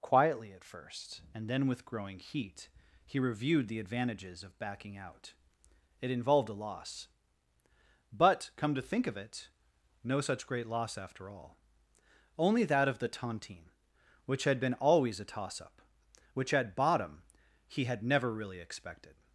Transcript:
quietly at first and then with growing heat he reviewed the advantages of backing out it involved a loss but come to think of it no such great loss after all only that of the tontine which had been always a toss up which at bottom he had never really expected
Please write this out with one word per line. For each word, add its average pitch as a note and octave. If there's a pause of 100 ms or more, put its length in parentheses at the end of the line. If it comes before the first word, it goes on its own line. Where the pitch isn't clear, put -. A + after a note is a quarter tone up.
quietly C3
at F#2
first - (140)
and A2
then C3
with B2+
growing G2
heat G#2 (360)
he -
reviewed B2+
the A2
advantages G2
of F#2+
backing G2+
out - (680)
it B2+
involved B2+
a G#2
loss G2+ (1040)
but E3+
come D3+
to C3
think A3
of G2+
it - (560)
no C3
such C3+
great A#2+
loss A2+
after F#2+
all G2+ (800)
only G#3
that C#3
of C3+
the A#2+
tontine G2+ (560)
which C3
had C3+
been B2
always C3+
a G#2
toss -
up - (520)
which C3
at B2
bottom B2 (420)
he -
had A#2
never B2+
really G2+
expected E2 (200)